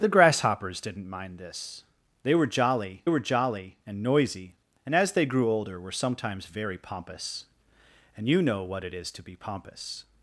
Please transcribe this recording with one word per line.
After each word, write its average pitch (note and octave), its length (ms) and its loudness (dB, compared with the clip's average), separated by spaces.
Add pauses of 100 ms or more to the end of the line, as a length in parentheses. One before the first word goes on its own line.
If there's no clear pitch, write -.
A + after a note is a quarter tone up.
The G#3+ 60 4
Grasshoppers C#3+ 720 4
didn't F#2+ 260 -8
mind F#2 300 -12
this. - 460 -14 (400)
They C3+ 100 4
were E3 140 4
jolly A2+ 600 0
were D#3+ 140 4
jolly A#2 640 -2
and G2+ 160 -6
noisy, A2+ 540 2 (320)
and D3 80 -2
as F#3+ 160 4
they E3+ 120 4
grew B2+ 240 2
older G#2 320 0
were F#2 120 -10
sometimes A#2 560 -4
very G2+ 300 -6
pompous. - 680 -12 (720)
And G#2+ 100 -2
you F3 140 4
know G#2 220 2
what F#2 200 -6
it F2+ 80 -8
is F2 200 -8
to - 100 -16
be F2 140 -16
pompous. - 680 -10 (160)